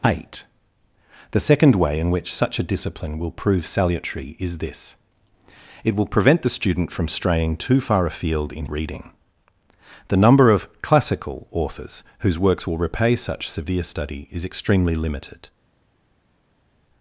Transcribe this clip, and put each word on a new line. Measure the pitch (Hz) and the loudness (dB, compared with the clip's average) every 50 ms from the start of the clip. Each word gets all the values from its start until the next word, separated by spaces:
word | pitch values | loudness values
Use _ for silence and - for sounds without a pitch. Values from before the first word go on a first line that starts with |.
| - | 2
Eight, | 120 87 71 - _ - - - _ _ _ _ _ _ _ _ _ _ _ _ _ - - - _ | 2 0 0 -6 _ -12 -14 -14 _ _ _ _ _ _ _ _ _ _ _ _ _ -20 -20 -20 _
The | - 104 | -2 0
second | - - 147 147 165 147 110 | 4 4 4 6 6 6 6
way | 95 85 73 76 78 | 6 2 2 0 0
in | 82 87 | 0 0
which | 90 87 - - - | 0 0 -2 -4 -2
such | - 127 - - | -2 -2 -2 -2
a | - 92 | -6 -4
discipline | 82 101 - - - - - - 78 78 78 | -2 -4 -4 -4 -6 -8 -8 -10 -8 -6 -6
will | 85 85 | -6 -8
prove | - - - 107 98 90 80 | -8 -2 0 2 2 2 0
salutary | - - - 95 87 87 82 - - - - 69 71 - - | -2 -2 0 0 0 0 -2 -4 -8 -10 -10 -10 -12 -10 -8
is | 95 90 87 | -6 -6 -6
this: | 82 85 76 - - - - - _ _ _ _ _ _ _ _ _ _ _ - - - - - - - | -6 -8 -8 -8 -12 -14 -14 -16 _ _ _ _ _ _ _ _ _ _ _ -20 -20 -20 -20 -20 -4 -4
it | 110 101 | -2 0
will | 104 104 | 0 -2
prevent | - - 110 95 120 160 160 | 2 2 4 4 6 4 4
the | - 123 | 2 -2
student | - - - 101 87 87 87 - | -2 0 0 0 0 0 -2 -4
from | - - 87 | -2 -4 -4
straying | 76 - - - 92 85 82 80 80 80 | -2 -4 -2 0 0 2 2 0 0 -2
too | 78 - - 123 135 | -4 0 0 0 0
far | 127 - 110 95 87 | 2 0 0 0 0
afield | 78 - - - 80 80 78 76 73 | -2 -4 -4 -4 -2 -2 -2 -4 -4
in | - 78 76 73 | -6 -10 -8 -6
reading. | 73 76 78 76 71 - - - _ _ _ _ _ _ _ _ _ _ _ _ _ _ _ - - - _ - | -6 -6 -6 -6 -8 -12 -14 -18 _ _ _ _ _ _ _ _ _ _ _ _ _ _ _ -20 -20 -20 _ 0
The | 98 95 | 4 6
number | 101 113 135 139 131 117 | 6 8 8 8 8 6
of | 107 92 - - _ _ | 6 4 0 -6 _ _
"classical" | - - 151 147 - - 101 - - - 67 64 - _ | 0 2 2 2 4 0 -4 -4 -6 -12 -12 -12 -14 _
authors | - 85 78 67 - - 71 - - - - _ _ _ | -4 -4 -4 -4 -6 -12 -14 -12 -14 -14 -14 _ _ _
whose | - 98 85 82 | 0 0 0 4
works | 92 95 90 - - | 4 2 2 2 0
will | 95 85 | -4 -2
repay | 80 85 80 - - 113 117 120 | -2 -2 -4 -2 0 2 2 2
such | 107 - - 82 - - - | 0 -2 -6 -6 -6 -6 -6
severe | - - 76 80 92 90 | -6 -6 -4 -2 -2 -2
study | 82 - - - 73 69 71 69 71 _ | -2 -2 -4 -4 -6 -6 -8 -12 -12 _
is | 80 85 85 | -8 -8 -6
extremely | 92 - - - - 101 92 90 85 82 | -4 -6 -4 0 2 2 4 4 2 0
limited. | 80 80 80 73 69 - - - _ - - _ _ _ _ _ _ _ _ _ _ _ _ _ _ _ _ _ _ _ _ _ _ _ _ _ _ _ _ _ _ | 0 -2 -4 -4 -6 -10 -14 -18 _ -20 -20 _ _ _ _ _ _ _ _ _ _ _ _ _ _ _ _ _ _ _ _ _ _ _ _ _ _ _ _ _ _